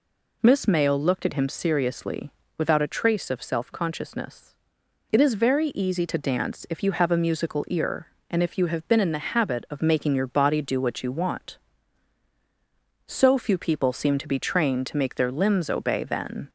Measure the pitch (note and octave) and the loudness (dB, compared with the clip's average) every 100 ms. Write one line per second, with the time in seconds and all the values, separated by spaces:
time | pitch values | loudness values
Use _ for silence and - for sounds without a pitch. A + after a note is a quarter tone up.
0 | _ _ _ _ A3+ C#4 - E3 C#3+ C#3+ | _ _ _ _ 4 6 4 4 4 4
1 | D3+ F#3 - C3 C3+ - E3 D3+ B2+ - | 2 0 -2 0 -2 -2 -2 0 0 -4
2 | - - - _ _ - D#3 D3+ D3 - | -8 -6 -10 _ _ -4 2 2 2 0
3 | A3+ G#3+ - B2+ - B2 - - E3 - | 0 0 -2 -6 -2 -4 -4 -4 -4 -4
4 | - - - - _ _ _ _ _ _ | -6 -6 -8 -14 _ _ _ _ _ _
5 | _ A3 C#4+ G#3 A#3 C#4+ D#4+ - F#3 F3+ | _ 2 4 4 2 2 -2 -2 -2 -2
6 | F3 E3 D3 B2 F2 - - E3 G3 E3+ | -2 -2 -2 -2 -4 -8 -10 -2 -2 0
7 | F3 E3+ E3 D#3+ E3 D3 - E3+ - - | 2 2 0 0 -2 -4 -4 -2 -2 -4
8 | - _ _ E3+ F3 - E3+ E3 _ A3+ | -10 _ _ -2 -2 0 -2 -2 _ 0
9 | F#3 D3+ - A#3 F#3 A#2+ - D3+ D#3+ D#3+ | 2 -2 -2 -2 -2 -4 -6 -2 2 2
10 | D3+ C3+ C3 C3+ C#3+ D3+ C#3+ C3 B2+ - | 2 0 0 2 4 2 0 0 -2 -2
11 | B2 C#3 F3+ A#2+ - - _ _ _ _ | -6 -4 -4 -4 -10 -20 _ _ _ _
12 | _ _ _ _ _ _ _ _ _ _ | _ _ _ _ _ _ _ _ _ _
13 | _ - C4 C4 - F#3 - D3+ B2+ - | _ 4 4 4 0 -2 0 0 0 0
14 | C#3+ C#3 D3 C#3 - F3+ D3 B2+ B2+ D3 | 0 0 -2 -4 -2 0 0 0 -2 -2
15 | C3+ - B2+ C3+ G3+ G3+ - F2+ A#2+ A2 | -2 0 -2 0 0 0 0 -2 0 -2
16 | - D#3+ - - C#3+ | -2 -4 -4 -8 -10